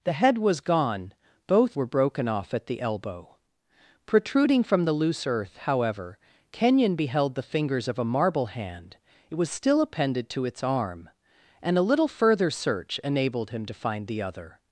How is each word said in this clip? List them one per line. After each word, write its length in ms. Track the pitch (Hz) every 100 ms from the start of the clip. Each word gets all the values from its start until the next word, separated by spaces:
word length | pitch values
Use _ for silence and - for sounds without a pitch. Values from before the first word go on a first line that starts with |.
The 100 | -
head 260 | 147 254 233
was 220 | 214 160
gone; 520 | - 165 131 101 92 _ _ _
both 320 | - 196 247
were 120 | 143 127
broken 420 | 139 139 - 120
off 260 | 107 92
at 140 | 117 -
the 120 | 127
elbow. 560 | 120 107 104 87 85 _ _ _ _ _ _ _ -
Protruding 560 | 220 - 269 277 269
from 220 | 226 180
the 80 | 165
loose 340 | 151 160 160 139
earth, 300 | 117 98 -
however, 640 | - 135 117 107 90 - _ _ _
Kenyon 420 | - 233 269 220
beheld 400 | 165 147 147 143
the 80 | 131
fingers 460 | - 160 147 131 120
of 100 | 120
a 60 |
marble 420 | 117 127 180 156 117
hand; 520 | 123 95 87 87 - _ _ _
it 60 | 160
was 140 | 170
still 300 | - 269 294
appended 480 | 311 - 139 127 117
to 160 | 135
its 180 | 127 -
arm, 460 | 127 135 101 87 85 _ _ _ _ _
and 160 | - 180
a 100 | 190
little 200 | 285 311
further 420 | - 226 208 175
search 480 | - - 101 - -
enabled 500 | 143 143 135 120 110
him 160 | 117
to 80 | 110
find 340 | 113 120 107 104
the 140 | 107
other. 400 | 95 92 85 - _